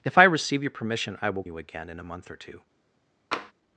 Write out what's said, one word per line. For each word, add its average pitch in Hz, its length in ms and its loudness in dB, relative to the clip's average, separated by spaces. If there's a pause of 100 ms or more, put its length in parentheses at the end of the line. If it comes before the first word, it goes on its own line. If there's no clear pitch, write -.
If - 140 4
I 180 60 12
receive 147 400 4
your 139 80 -2
permission, 110 500 -6
I 104 80 0
will 95 140 -4
you 85 140 -10
again 82 320 -12
in 85 100 -12
a 87 40 -14
month 87 280 -14
or 78 60 -12
two. - 260 -18 (1160)